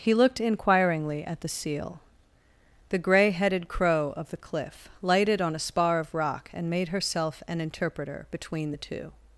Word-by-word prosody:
He 225 -1 +4
looked 250 0 +5
inquiringly 180 -9 +3
at 165 -3 -8
the 165 - -6
seal. 150 -2 -5 0.9
The 195 - +1
gray 190 +3 +6
headed 190 -2 0
crow 160 -6 +1
of 160 -4 -8
the - - -8
cliff - - -8
lighted 195 +2 +4
on 165 -2 0
a 160 - -6
spar 170 +2 +2
of 160 0 -7
rock 155 -2 -2
and 170 - -5
made 175 +2 -1
herself 165 -4 -2
an 170 -1 -4
interpreter 155 -3 -6
between 160 -2 -6
the 145 - -6
two. - - -10
170 Hz, 175 wpm, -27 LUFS, 160-190 Hz, 0.9 s, gray